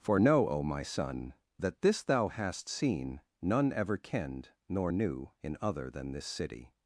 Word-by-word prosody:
For -, -, +4 dB
know, -, -, +8 dB
O 75 Hz, 0 st, 0 dB
my 70 Hz, -1 st, -2 dB
son, 65 Hz, 0 st, -4 dB, 0.2 s
that 95 Hz, -1 st, -3 dB
this 205 Hz, +3 st, +6 dB
thou 120 Hz, -7 st, +4 dB
hast -, -, -5 dB
seen, 65 Hz, +1 st, -1 dB, 0.2 s
none 135 Hz, +11 st, +4 dB
ever 105 Hz, -2 st, 0 dB
kenned 65 Hz, -6 st, -5 dB, 0.2 s
nor 90 Hz, -2 st, 0 dB
knew 85 Hz, -9 st, -1 dB
in -, -, -5 dB
other 65 Hz, -, -3 dB
than 70 Hz, 0 st, -8 dB
this 70 Hz, -, -7 dB
city. -, -, -6 dB
75 Hz, 175 wpm, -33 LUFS, 65-100 Hz, 0.2 s, know